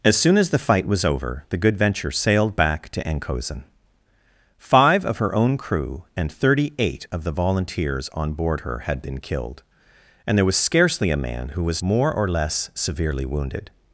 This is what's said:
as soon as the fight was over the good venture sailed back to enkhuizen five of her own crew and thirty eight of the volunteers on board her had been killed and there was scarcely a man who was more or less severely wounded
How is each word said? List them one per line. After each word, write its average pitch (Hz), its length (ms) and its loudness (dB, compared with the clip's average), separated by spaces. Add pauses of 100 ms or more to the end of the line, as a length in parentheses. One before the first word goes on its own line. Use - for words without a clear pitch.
as 107 140 4
soon 175 180 4
as 202 140 4
the 147 80 0
fight 101 300 2
was 98 180 0
over 67 460 -2
the 92 60 -2
good 101 200 2
venture 101 320 0
sailed 107 460 2
back 78 340 0
to - 140 -6
enkhuizen 69 580 -4 (960)
five 151 480 4
of - 140 -2
her 107 180 0
own 123 220 2
crew 67 460 -4 (120)
and 80 160 -2
thirty 139 460 2
eight 78 340 -2
of 82 120 -6
the 85 80 -2
volunteers 87 800 -2
on 78 180 -2
board 80 300 -2
her 58 180 -6
had 67 220 -4
been 67 180 -8
killed 65 420 -6 (640)
and 104 120 2
there 95 80 6
was 92 100 2
scarcely 165 540 2
a 73 80 2
man 62 320 -4
who 87 120 -4
was 82 220 -2
more 117 280 2
or 104 160 -2
less 80 460 -2
severely 73 520 -4
wounded 69 440 -6 (240)